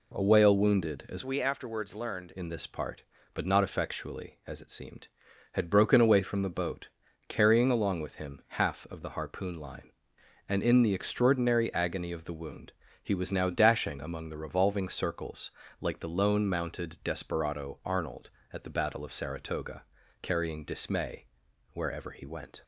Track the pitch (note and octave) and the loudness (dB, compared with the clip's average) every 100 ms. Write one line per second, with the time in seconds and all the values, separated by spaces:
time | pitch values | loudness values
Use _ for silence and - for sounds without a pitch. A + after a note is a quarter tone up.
0 | _ - G2 G#2+ G#2 G2 G#2 G2 E2 C#2+ | _ -2 6 8 8 6 4 4 0 -6
1 | - F2 C3 C3+ C3 C#3 A#2+ A2 G2+ G#2+ | -8 -8 -4 -2 -2 -4 -6 -6 -6 -6
2 | A#2 F#2+ F2+ F#2 E2+ E2 - - - - | -6 -8 -10 -8 -6 -6 -6 -6 -6 -8
3 | _ _ _ - E2 G2 G2 - E2 - | _ _ _ -6 2 2 2 -2 -2 -4
4 | D2+ C2+ - _ - D#2 - - - - | -8 -8 -10 _ -12 -10 -8 -10 -10 -14
5 | - _ _ - _ - E2+ G2+ G#2+ B2 | -18 _ _ -20 _ -6 4 4 8 6
6 | A2+ G2+ F#2 G2+ F#2+ F2+ F2 C#2 - _ | 8 6 4 -2 -2 -2 -4 -4 -14 _
7 | _ _ _ - G#2+ A#2 B2+ A#2+ G2+ F2 | _ _ _ 2 6 6 4 2 0 0
8 | D2+ - D2 C#2 _ - F#2 - - F2 | -4 -8 -10 -10 _ 0 0 -2 -14 -10
9 | D#2+ E2 D#2 - F#2 E2 C#2+ C2+ - _ | -8 -6 -8 -6 -6 -6 -10 -12 -18 _
10 | _ _ _ _ - G2 A2+ B2 A#2 F#2+ | _ _ _ _ -2 0 4 6 6 2
11 | - - B2 C3 B2 A#2 A#2 F2 F2 F2+ | -4 2 2 4 2 2 2 0 -2 -2
12 | F2 E2+ E2 E2 D#2+ - C#2 _ _ _ | -4 -6 -8 -8 -8 -10 -16 _ _ _
13 | - F#2+ F2+ F#2+ F#2 F2+ A2 A#2 G2 C#2 | -2 0 2 2 2 6 6 6 -2 -6
14 | D#2+ E2 D#2+ D#2 D#2 F2 G2 G2+ F#2 - | -6 -6 -8 -8 -2 2 2 2 -2 -2
15 | F2 - C#2+ - - _ - - F2 D#2+ | -2 -2 -10 -8 -12 _ -20 -4 -4 -4
16 | E2+ E2+ G#2 G#2 G2+ F2 E2+ - E2+ - | -4 2 2 2 0 -2 -4 -6 -8 -6
17 | - D#2 - D#2+ D2 D2 C#2 C2+ - F#2 | -4 -4 -2 -2 0 -2 -8 -8 -2 -2
18 | D2+ B1 - _ _ - - D2 D2+ - | -2 -10 -16 _ _ -12 -4 -2 -2 -4
19 | D2 - C#2+ C#2 - E2 C#2+ B1+ - _ | -6 -4 -4 -6 -4 -6 -6 -12 -16 _
20 | _ _ - F2 E2 D#2 D#2 F2 - F#2 | _ _ -2 -2 -2 -6 -4 -4 -2 -2
21 | C#2+ - _ _ _ _ _ - D#2 D2 | -2 -8 _ _ _ _ _ -6 -4 -6
22 | - - C#2 D#2+ C2+ - | -10 -12 -10 -10 -12 -16